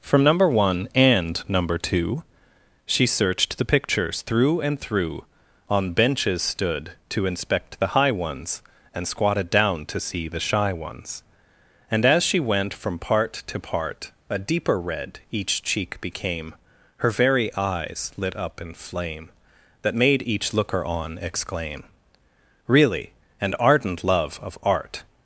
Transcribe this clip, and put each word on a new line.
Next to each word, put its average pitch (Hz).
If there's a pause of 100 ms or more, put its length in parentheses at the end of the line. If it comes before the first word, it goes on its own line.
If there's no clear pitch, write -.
From 139
number 170
one 98
and 104
number 85
two, 92 (640)
She -
searched -
the 123
pictures -
through 135
and 147
through, 82 (460)
On 95
benches 110
stood, 80 (160)
to 95
inspect -
the -
high 139
ones, 80 (320)
And 90
squatted 101
down 98
to -
see 85
the 82
shy 104
ones. - (680)
And 110
as 151
she -
went 101
from 87
part -
to -
part, - (180)
A 101
deeper 127
red 80 (120)
each -
cheek -
became, 85 (420)
Her 120
very 123
eyes 95
lit 95
up 92
in 82
flame, 80 (540)
That 104
made 127
each 107
looker 104
on 82
exclaim, 82 (840)
"Really 120 (260)
an 98
ardent 117
love 87
of -
art!" - (220)